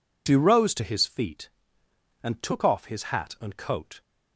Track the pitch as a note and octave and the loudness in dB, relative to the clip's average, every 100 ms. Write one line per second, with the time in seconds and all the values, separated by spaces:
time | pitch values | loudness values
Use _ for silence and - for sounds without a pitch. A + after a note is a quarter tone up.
0 | _ _ - C#3 D#3+ A#3 A3+ - G#2 G#2 | _ _ 2 4 6 4 4 -2 -4 -2
1 | - - G2+ D2 - _ _ _ _ _ | -2 -2 -6 -8 -20 _ _ _ _ _
2 | _ _ A#2+ A2+ - B3+ F#3 A2 - G#2+ | _ _ -8 -6 -6 0 2 2 -4 -10
3 | - A#2 - - G#2+ - - G2+ - - | -4 -6 -6 -12 -12 -10 -6 -6 -6 -20
4 | _ _ _ | _ _ _